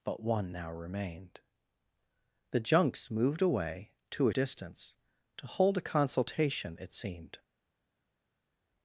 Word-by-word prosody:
But -, -, -5 dB
one 110 Hz, -5 st, -1 dB
now 85 Hz, -2 st, -8 dB
remained. 90 Hz, +1 st, -8 dB, 1.1 s
The 125 Hz, -, +2 dB
junks 155 Hz, +4 st, +3 dB
moved 130 Hz, -, +1 dB
away 80 Hz, -, 0 dB, 0.2 s
to -, -, +3 dB
a -, -, +1 dB
distance, 130 Hz, 0 st, -2 dB, 0.4 s
to -, -, -11 dB
hold 195 Hz, +1 st, +3 dB
a 185 Hz, -, 0 dB
consultation, 140 Hz, -, +1 dB
it 95 Hz, -1 st, -12 dB
seemed. 85 Hz, -4 st, -4 dB
110 Hz, 115 wpm, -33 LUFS, 90-145 Hz, 1.1 s, junks